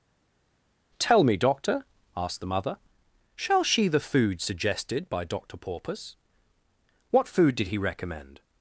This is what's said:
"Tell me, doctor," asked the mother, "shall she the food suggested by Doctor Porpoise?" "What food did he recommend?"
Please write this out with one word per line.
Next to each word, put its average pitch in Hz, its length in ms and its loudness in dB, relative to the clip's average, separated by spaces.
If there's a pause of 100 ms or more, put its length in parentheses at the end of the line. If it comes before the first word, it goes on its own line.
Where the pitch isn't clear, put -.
(1000)
"Tell 220 240 6
me, 113 140 4
doctor," 139 480 0 (300)
asked 90 260 -6
the 95 60 -8
mother, 92 300 -4 (580)
"shall 381 280 0
she 214 240 2
the 151 120 2
food 104 420 0
suggested 104 680 -4
by 87 160 -4
Doctor - 320 -8
Porpoise?" - 580 -10 (960)
"What 170 160 4
food 147 280 4
did 104 140 -2
he 101 100 -4
recommend?" 82 640 -6 (180)